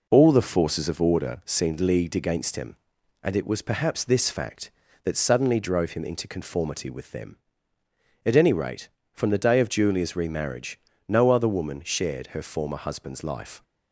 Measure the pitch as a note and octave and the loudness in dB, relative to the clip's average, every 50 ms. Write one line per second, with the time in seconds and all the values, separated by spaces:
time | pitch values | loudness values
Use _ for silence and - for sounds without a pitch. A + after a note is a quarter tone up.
0 | _ _ - C3 D#3 E3 D3 B2 G#2+ - - F#2 E2 D2+ - - D2 E2+ D#2 E2 | _ _ 6 8 8 8 6 4 2 2 0 0 2 2 0 -2 -2 -4 -2 2
1 | E2+ E2+ E2+ D#2+ C#2 B1 B1 - _ - - - F2+ E2 D#2+ D2+ F#2 F#2 F2+ F2+ | 2 2 2 2 0 -4 -8 -10 _ -4 -2 0 0 -2 0 0 2 2 2 2
2 | F2 E2 - F2+ D#2+ F2 E2+ E2 - - - - B1 - - _ _ _ _ _ | 2 0 -4 -4 -2 -2 -2 -2 -4 -4 -6 -6 -10 -10 -14 _ _ _ _ _
3 | _ _ _ _ - F#2+ F#2+ G#2 - - G#2+ - - - A#2+ - D3+ E3 - - | _ _ _ _ -6 -2 -2 -2 0 0 -4 -4 -2 -4 -4 -2 -2 -4 -2 -4
4 | - - B2+ B2 - - - - C2+ A1 - - - - _ _ _ _ _ _ | 0 0 2 2 2 -2 -2 -4 -8 -8 -10 -14 -18 -18 _ _ _ _ _ _
5 | _ F#2 - - - - B2 B2 C3+ B2+ A#2+ A2+ G2 F2+ F#2 F2 E2+ E2 - E2 | _ -4 0 0 2 4 4 4 4 2 0 0 0 0 0 0 0 -2 -4 -8
6 | D#2 - E2 - - - - F#2 E2+ - - F2 E2 D2+ C#2+ - - C2 B1 C2 | -8 -6 -8 -8 -10 -10 -10 -10 -10 -6 -4 -4 -2 -2 -6 -8 -10 -10 -10 -10
7 | - - - B1 A1 - - _ _ _ _ _ _ _ _ _ _ _ _ _ | -14 -12 -12 -12 -12 -12 -18 _ _ _ _ _ _ _ _ _ _ _ _ _
8 | _ _ _ _ _ A2 A2+ D3 E3+ E3 A2 E2 C#2 B1 A#1 - - _ _ _ | _ _ _ _ _ 4 6 6 6 6 4 2 -2 -4 -8 -10 -14 _ _ _
9 | _ _ _ - - G#2+ G#2 G2 - A#2+ A#2+ C3 B2 G#2+ - G#2+ G#2+ G#2 G2 F#2 | _ _ _ -2 0 0 0 2 4 4 4 4 2 2 2 2 2 2 2 0
10 | F2 E2 - F2 E2+ E2 D#2+ D#2 D2+ C#2 B1+ B1 B1 - - _ _ _ _ _ | -2 -2 -2 -4 -4 -2 -4 -4 -4 -6 -8 -10 -12 -14 -16 _ _ _ _ _
11 | _ - G2+ A2+ B2 B2+ B2 A#2+ A#2 A2+ G2+ F2+ D#2 D2+ C#2+ C#2+ E2 - - - | _ 0 4 4 6 6 4 4 2 2 0 0 -2 -4 -6 -8 -8 -6 -4 -2
12 | F#2+ E2 C#2 B1+ C2+ - - D#2+ D2 - - D#2+ D2+ D2 D2 C#2 - D2+ C#2+ - | -2 -4 -4 -6 -10 -10 -10 -10 -10 -8 -6 -6 -4 -4 -6 -6 -6 -8 -8 -8
13 | - C2+ C2 - - D2+ C#2 A1 G#1 - - - _ _ _ _ _ _ | -10 -10 -10 -8 -6 -6 -8 -8 -10 -14 -16 -18 _ _ _ _ _ _